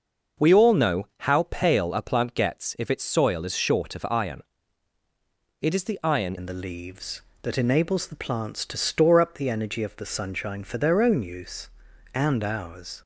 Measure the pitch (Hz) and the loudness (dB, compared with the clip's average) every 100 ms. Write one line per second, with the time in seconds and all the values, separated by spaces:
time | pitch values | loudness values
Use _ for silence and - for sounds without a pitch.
0 | _ _ _ _ 151 190 233 196 107 87 | _ _ _ _ 6 8 8 6 2 0
1 | - _ - 143 170 - 180 120 87 82 | -4 _ 0 0 0 0 2 4 2 -4
2 | - 123 120 - 98 - - - 113 135 | -2 -2 0 0 -2 -2 -12 -6 -4 -4
3 | - - 131 85 87 - - 113 82 87 | 0 2 2 2 -4 -4 0 0 0 -8
4 | - 117 95 67 - _ _ _ _ _ | -4 -2 -4 -8 -16 _ _ _ _ _
5 | _ _ _ _ _ _ 156 190 - 202 | _ _ _ _ _ _ -2 -2 -4 -4
6 | 160 139 92 92 90 92 92 87 90 92 | 0 0 0 -4 -6 -8 -8 -8 -12 -12
7 | - - _ _ 123 120 120 139 165 190 | -14 -14 _ _ -4 0 2 2 2 -2
8 | - 151 - 117 107 - - - - - | -4 -10 -4 -4 -4 -8 -10 -6 -4 4
9 | 160 170 170 - 135 110 107 117 104 - | 6 6 4 -2 -2 -2 -2 -4 -6 -6
10 | - - 95 92 104 101 - 117 147 180 | -8 -6 -6 -6 -6 -8 -6 -2 2 4
11 | 240 175 90 87 90 - - - - - | 4 2 -2 -8 -10 -14 -16 -20 -20 -20
12 | - 131 147 127 104 110 87 82 - - | -8 -2 0 0 -2 -4 -8 -12 -14 -16